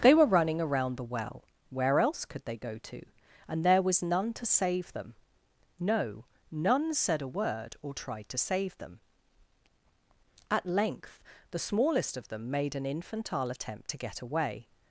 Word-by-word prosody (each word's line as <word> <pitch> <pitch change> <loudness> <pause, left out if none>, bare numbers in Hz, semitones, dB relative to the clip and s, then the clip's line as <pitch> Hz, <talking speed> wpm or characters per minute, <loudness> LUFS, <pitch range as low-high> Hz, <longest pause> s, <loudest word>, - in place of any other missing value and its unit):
They 260 +5 +11
were 315 -1 +10
running 165 - +4
around 135 -5 0
the 125 - -6
well 115 -3 -6 0.3
(where 130 +2 +3
else 285 +8 +2
could - - -11
they 115 -3 -5
go 110 0 -8
to?), - - -12 0.4
and 160 0 -2
there 185 +1 +7
was 185 -1 +4
none 180 +6 0
to 235 - -4
save 180 -3 +3
them. 105 +4 -9 0.7
No: 175 - -1 0.3
none 250 - +2
said 160 - +3
a 135 - -5
word 110 -3 -3
or 140 -1 -6
tried 110 -5 -8
to 125 - +1
save 190 0 -1
them.' - - -13 1.5
"At - - +1
length 200 +4 -2 0.3
the - - -3
smallest 240 - +1
of 125 - -10
them 110 +2 -7
made 145 0 -1
an 135 -1 -4
infantile 155 - -3
attempt 110 -3 -9
to 145 -4 -5
get 105 -5 -6
away. 125 -3 -2
155 Hz, 170 wpm, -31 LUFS, 125-190 Hz, 1.5 s, They